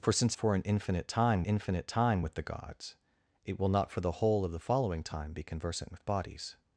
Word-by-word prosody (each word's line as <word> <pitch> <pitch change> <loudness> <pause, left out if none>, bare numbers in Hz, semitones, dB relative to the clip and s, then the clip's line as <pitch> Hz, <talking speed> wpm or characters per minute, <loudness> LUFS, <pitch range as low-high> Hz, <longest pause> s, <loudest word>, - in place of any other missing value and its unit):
For 110 - +4
since 115 0 +4
for 110 -2 +2
an 95 - +2
infinite 100 -4 0
time 115 -6 +3
infinite 100 -2 0
time 115 -6 +3
with 80 0 -5
the - - -4
Gods, - - -10 0.5
it - - -5
will 95 0 +2
not 100 0 +3
for - - -4
the 90 -1 0
whole 105 +1 +3
of 90 - -2
the 85 - -6
following 115 -8 +1
time 75 -1 -7
be 75 - -8
conversant 85 +2 -6
with 90 -1 -17
bodies. 100 -3 -4
95 Hz, 220 wpm, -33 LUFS, 85-110 Hz, 0.5 s, For